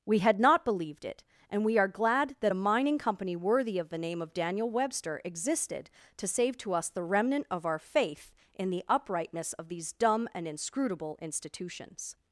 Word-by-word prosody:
We 215 Hz, 0 st, +4 dB
had 215 Hz, +1 st, +5 dB
not 305 Hz, +7 st, +8 dB
believed 165 Hz, -10 st, -3 dB
it, -, -, -9 dB, 0.3 s
and 205 Hz, +1 st, 0 dB
we 220 Hz, +1 st, +4 dB
are 195 Hz, -2 st, +6 dB
glad 235 Hz, +8 st, +2 dB
that 210 Hz, -3 st, +3 dB
a -, -, +1 dB
Mining 225 Hz, +10 st, +3 dB
Company 195 Hz, -8 st, -2 dB
worthy 215 Hz, +4 st, +1 dB
of 170 Hz, -3 st, -3 dB
the 165 Hz, -, -7 dB
name 165 Hz, +1 st, -4 dB
of 165 Hz, 0 st, -10 dB
Daniel 190 Hz, +6 st, -1 dB
Webster 245 Hz, -, -2 dB
existed 235 Hz, -, -2 dB, 0.3 s
to 200 Hz, -, -4 dB
save 245 Hz, +6 st, +2 dB
to 195 Hz, -5 st, -4 dB
us 170 Hz, -1 st, +1 dB
the 180 Hz, -, -6 dB
remnant 215 Hz, +11 st, +2 dB
of 180 Hz, -2 st, -4 dB
our 160 Hz, -1 st, 0 dB
faith 160 Hz, -, -1 dB, 0.2 s
in 190 Hz, -1 st, -3 dB
the 180 Hz, 0 st, -3 dB
uprightness 170 Hz, -, -1 dB
of 160 Hz, +1 st, -13 dB
these 170 Hz, -2 st, -7 dB
dumb 225 Hz, 0 st, +3 dB
and 175 Hz, -2 st, -6 dB
inscrutable 160 Hz, -, -4 dB
institutions. 165 Hz, +2 st, -8 dB
195 Hz, 190 wpm, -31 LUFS, 170-235 Hz, 0.3 s, not